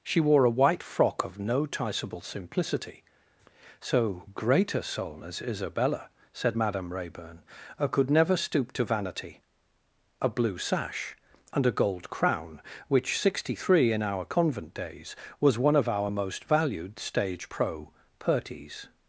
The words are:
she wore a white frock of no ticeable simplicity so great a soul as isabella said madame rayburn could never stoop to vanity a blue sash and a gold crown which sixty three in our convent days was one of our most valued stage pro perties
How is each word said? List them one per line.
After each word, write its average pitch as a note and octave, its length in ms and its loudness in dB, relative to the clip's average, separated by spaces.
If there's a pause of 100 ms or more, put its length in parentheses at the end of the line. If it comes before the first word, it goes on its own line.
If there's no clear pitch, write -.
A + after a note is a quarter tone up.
she - 160 0
wore D3 260 6
a A#2+ 40 8
white C3+ 340 4
frock - 400 2
of F#2+ 160 -8
no A#2+ 260 0
ticeable A2+ 560 -4
simplicity - 800 -4 (760)
so A2 540 0
great C#3 420 2
a C3 80 0
soul D#2+ 400 -6
as F2+ 180 -10
isabella A2 680 -2 (240)
said A2+ 240 0
madame G2 380 -2
rayburn E2+ 500 -10 (480)
could C3 180 2
never E3 280 4
stoop - 360 -2
to B2 120 0
vanity G2 560 -4 (800)
a C3 80 2
blue A2 280 0
sash - 580 -4 (380)
and C#3 120 2
a B2 60 6
gold G2+ 380 0
crown E2 520 -2 (260)
which - 320 2
sixty - 360 0
three D3 360 4
in G#2+ 120 0
our G2 220 -2
convent B2 480 0
days - 420 -10 (260)
was C#3 160 4
one C#3+ 180 4
of B2 140 4
our G#2 220 0
most G2+ 360 -4
valued A2+ 540 -2
stage F#2+ 520 -4
pro E2+ 440 -4 (260)
perties D2+ 680 -4 (220)